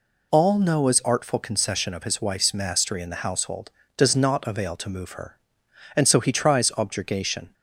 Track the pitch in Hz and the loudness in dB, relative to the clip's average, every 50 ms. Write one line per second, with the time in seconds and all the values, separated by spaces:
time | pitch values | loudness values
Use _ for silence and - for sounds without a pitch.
0 | _ _ _ _ _ _ 151 156 165 196 208 208 196 175 160 151 139 127 123 - | _ _ _ _ _ _ 4 4 6 4 4 2 2 2 2 2 2 4 2 2
1 | - 123 120 123 - - - 156 - - 104 - - - 98 - - - 90 82 | 2 2 0 0 0 -4 -6 -6 -4 -4 -4 -2 -2 -2 -2 -4 -4 -4 -6 -8
2 | - 92 - - 113 101 95 95 - - - 101 98 90 87 - - - 107 87 | -6 -6 -4 -2 -2 -4 -2 0 0 0 0 -2 -4 -2 0 -2 -2 -2 -4 -8
3 | 87 87 85 - - 101 92 - - - 92 92 - - _ _ _ _ _ - | -6 -8 -8 -6 -6 -4 -4 -4 -4 -6 -8 -12 -12 -18 _ _ _ _ _ 4
4 | 143 127 - 135 135 135 135 - - 117 104 110 101 85 85 - - 95 95 92 | 4 4 6 2 2 2 0 -2 -4 -6 -4 -4 -4 -6 -6 -8 -8 -8 -8 -8
5 | 90 - - - - - _ _ _ _ _ _ _ _ _ - - - - - | -8 -10 -12 -14 -14 -14 _ _ _ _ _ _ _ _ _ -20 -20 -4 0 2
6 | 127 - - 165 - 139 123 - - 156 143 127 117 - - - 110 101 - - | 4 6 4 4 4 2 -2 2 2 4 4 4 2 0 0 -2 -2 -2 -2 -8
7 | 92 - 107 98 95 - - - - 87 _ _ | -4 -4 -4 -4 -2 -4 -6 -6 -10 -16 _ _